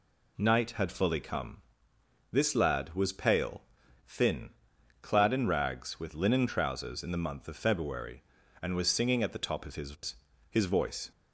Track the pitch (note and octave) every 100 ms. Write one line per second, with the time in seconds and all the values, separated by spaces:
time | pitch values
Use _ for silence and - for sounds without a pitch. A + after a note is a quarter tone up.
0 | _ _ _ - G#2+ A2+ A2+ - F#2 -
1 | F#2 D#2+ - C#2+ A#1 - _ _ _ _
2 | _ _ _ B2+ D3+ A#2+ E2+ C#2+ C#2 F2
3 | G2 - B2 F#2+ A#1 - _ _ _ -
4 | _ - A#2+ C#2+ A1+ _ _ _ _ _
5 | - G#2 G#2 C3 A2 D#2 C2+ B1+ - -
6 | E2 D#2 G2 B2+ B2 - D2 C2 B1+ -
7 | E2 F2 E2 C#2+ - D#2+ A2 F#2 D2 B1+
8 | A#1 B1 _ _ _ - F2+ F2+ F2+ -
9 | A#2+ B2 G2+ - - D#2 D2+ C#2+ C#2+ D2
10 | - - _ _ _ A2+ F#2 F#2 B1 -
11 | - _ _